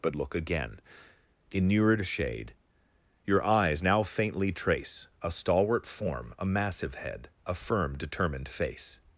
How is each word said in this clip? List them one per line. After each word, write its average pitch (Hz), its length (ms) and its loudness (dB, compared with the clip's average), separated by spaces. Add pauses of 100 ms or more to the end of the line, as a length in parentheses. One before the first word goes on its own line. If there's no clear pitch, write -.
But 78 140 0
look 71 220 -4
again; 78 460 -4 (680)
inured 104 560 4
shade 57 480 -4 (680)
Your 98 200 4
eyes 90 380 4
now 101 200 4
faintly 98 500 0
trace - 560 -2 (140)
A 85 80 -2
stalwart 101 560 2
form, 64 520 -6
a 92 60 -4
massive 98 500 0
head, - 340 -10 (180)
A 90 80 -2
firm, 82 420 0
determined 73 520 -2
face. - 520 -6 (160)